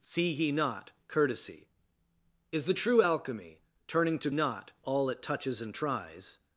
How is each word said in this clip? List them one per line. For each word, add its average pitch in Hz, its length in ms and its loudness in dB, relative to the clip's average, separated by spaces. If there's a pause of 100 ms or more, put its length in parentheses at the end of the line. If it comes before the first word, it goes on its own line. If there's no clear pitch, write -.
See 175 280 0
ye 151 200 0
not, 139 380 -2 (180)
Courtesy 120 600 0 (840)
Is 151 140 -2
the 180 80 2
true 233 300 6
Alchemy, 120 580 -2 (260)
Turning 165 340 0
to 151 120 -2
not 139 380 -2 (140)
all 135 260 0
it - 140 -6
touches 135 360 -4
and 110 140 -8
tries? 95 640 -6 (180)